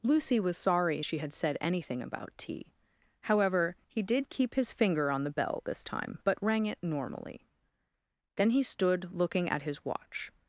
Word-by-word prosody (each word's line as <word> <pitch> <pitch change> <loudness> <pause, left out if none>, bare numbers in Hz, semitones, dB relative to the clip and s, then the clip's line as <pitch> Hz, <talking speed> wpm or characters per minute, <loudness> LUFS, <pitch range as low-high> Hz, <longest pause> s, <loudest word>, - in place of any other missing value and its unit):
Lucy 270 -2 +4
was 180 -4 0
sorry 175 -5 +2
she 155 +1 -1
had 150 -1 -5
said 150 -1 -1
anything 160 -7 -2
about - - -8
tea. - - -9 0.5
However, 185 -5 +3
he 220 - -2
did 250 +7 +1
keep 255 -3 0
his 260 -3 +1
finger 160 -10 +3
on 135 0 0
the 145 - -2
bell 475 - -2
this - - -5
time, - - -6
but 195 -1 +4
rang 220 +1 +2
it 210 - -3
normally. 150 -6 -5 0.9
Then 205 +3 +5
he 270 +3 +4
stood 185 -5 0
looking 175 0 +1
at 140 - -1
his 145 -1 -6
watch. - - -6
180 Hz, 175 wpm, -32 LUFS, 155-220 Hz, 0.9 s, Then